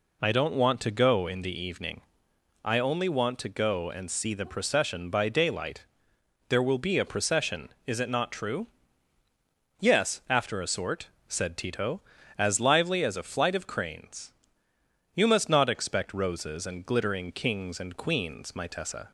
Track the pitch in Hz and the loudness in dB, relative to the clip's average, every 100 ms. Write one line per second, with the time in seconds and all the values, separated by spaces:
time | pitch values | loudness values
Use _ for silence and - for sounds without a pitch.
0 | _ _ 107 120 156 135 123 123 120 107 | _ _ 2 4 2 4 2 2 -2 4
1 | 127 110 85 92 92 87 90 85 82 - | 4 6 2 -4 -6 -4 -6 -6 -8 -10
2 | _ _ _ _ _ _ 107 117 131 165 | _ _ _ _ _ _ 0 2 2 0
3 | 185 139 120 127 107 95 107 92 85 92 | 0 2 0 -2 -8 0 0 0 -2 -6
4 | 92 - 113 104 95 - - 143 151 87 | -6 -4 -2 -4 -4 -4 0 0 0 -4
5 | 87 104 107 120 165 92 80 - - _ | -2 0 2 2 0 0 -8 -10 -20 _
6 | _ _ _ _ _ 123 127 131 185 170 | _ _ _ _ _ 2 4 2 2 0
7 | 101 104 - 160 - 80 67 - - 113 | 0 -2 0 0 0 -6 -10 -12 -6 -2
8 | 117 123 117 - 107 143 233 _ _ _ | 0 0 -2 -4 -4 -4 -6 _ _ _
9 | _ _ _ _ _ _ _ _ 196 110 | _ _ _ _ _ _ _ _ 4 4
10 | 95 - - 127 - 101 85 - 92 170 | 2 -6 0 0 2 -4 -2 -2 -2 -4
11 | - _ _ - 90 82 92 90 104 185 | -8 _ _ -4 -2 -4 -8 -4 -4 -4
12 | _ - - - 104 104 123 156 170 185 | _ -20 -16 0 2 4 4 4 4 0
13 | 135 92 - - 160 185 - - 87 - | 0 -4 -6 0 0 0 -4 -4 -4 -8
14 | - - - _ _ _ _ _ _ _ | -14 -16 -16 _ _ _ _ _ _ _
15 | _ - 220 220 - 151 127 110 - 98 | _ 0 4 4 6 4 4 0 0 -2
16 | - 98 95 85 78 78 95 90 87 120 | -2 -2 0 -2 -6 -6 -6 -8 0 0
17 | 110 95 90 - 127 101 92 85 92 - | 2 -2 -6 -2 -2 -2 -6 -6 -8 -6
18 | - 156 85 60 - 92 85 - 78 - | -2 -2 -2 -8 -10 -8 -8 -8 -8 -10
19 | - | -12